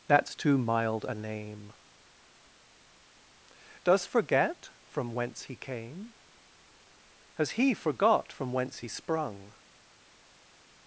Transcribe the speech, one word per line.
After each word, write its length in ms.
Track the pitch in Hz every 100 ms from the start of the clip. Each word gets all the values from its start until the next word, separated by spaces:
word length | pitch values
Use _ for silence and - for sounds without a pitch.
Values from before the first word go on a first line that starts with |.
| -
that's 280 | 147 -
too 220 | - 143 139
mild 480 | 117 117 113 110 -
a 80 |
name; 580 | 107 107 107 107 104 104 - - - - - - - - - _ - - - - - - - - - - -
Does 220 | - 190 -
forget 640 | 247 156 135 196 349 - - -
from 280 | 147 120
whence 280 | 117 123 110
he 120 | -
came? 540 | 120 - 123 113 165 226 - - - - _ - - - _ - - -
Has 160 | - 151
he 220 | - 269
forgot 600 | 190 160 127 214 190 -
from 200 | - 127
whence 260 | 123 127 -
he 100 | 117
sprung? 640 | - - 160 143 98 98 - - - _ - - - - - _ _ - -